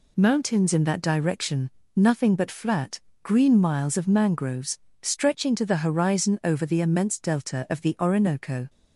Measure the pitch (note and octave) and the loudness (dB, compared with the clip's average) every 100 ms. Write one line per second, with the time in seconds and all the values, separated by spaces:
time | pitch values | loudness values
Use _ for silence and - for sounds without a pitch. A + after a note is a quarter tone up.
0 | _ - G3+ D4 C4+ A3 F#3 E3 D#3 D#3+ | _ 2 2 2 0 0 2 2 0 0
1 | E3 D#3 D#3 F#3 - C#3 C3 - _ - | -2 0 -2 -4 -6 -4 -6 -10 _ 2
2 | G#3 A#3 A#3 F#3 F3 - A3 F#3+ C3 - | 2 4 0 2 -2 -4 -4 -2 -4 -12
3 | - _ - A3 C#4 A3+ F3+ C#3+ C#3+ F#3+ | -18 _ -2 2 4 4 4 0 -2 -2
4 | F3+ G#3 G#3 D#3+ C3 B2+ C3+ - - _ | 2 2 2 0 -4 -6 -8 -12 -14 _
5 | - - C#4+ D4 C#4 A3+ G#3 F3 D#3+ D#3 | -8 0 0 0 -2 -2 0 0 0 0
6 | F3+ G3 G3+ G3+ F3 D3+ D#3 E3+ E3+ E3 | 0 2 0 0 -2 -2 0 0 2 0
7 | G3+ - - D3 - C3 - D3 D#3+ - | -2 -4 -4 -4 -4 -8 -6 -4 -4 -2
8 | F3 G3+ G3 C#3 - B2+ B2+ _ _ | 0 2 0 -2 -6 -8 -8 _ _